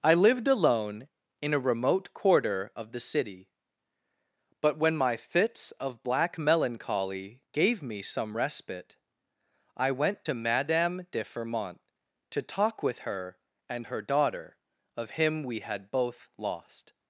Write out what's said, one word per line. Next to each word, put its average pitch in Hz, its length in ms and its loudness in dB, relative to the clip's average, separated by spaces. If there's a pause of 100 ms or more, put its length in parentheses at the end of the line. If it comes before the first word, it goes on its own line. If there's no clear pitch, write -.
I 160 120 8
lived 220 320 4
alone 123 640 2 (340)
in 151 100 0
a 143 60 2
remote 127 560 0
quarter 110 600 2
of 113 160 -10
the 127 80 -10
city; 107 520 -4 (1080)
but 151 160 2
when 160 220 2
my 127 180 2
fits - 580 -2
of 127 280 -8
black 147 380 0
melancholy 117 1040 0 (100)
gave 185 300 2
me 107 180 -6
some 107 340 -4
respite, 113 600 -4 (800)
I 135 160 2
went 151 320 -2
to 139 140 -2
Madame 160 760 0
de 110 140 -2
Fermont 117 560 -6 (480)
to 131 140 -2
talk 208 400 -2
with 123 260 -2
her 92 300 -8 (320)
and 120 160 -6
her 117 160 -6
daughter 104 560 0 (400)
of 117 140 -6
him 156 320 0
we 117 180 -4
had 101 300 -8
both 123 440 -2
lost. - 560 -8 (180)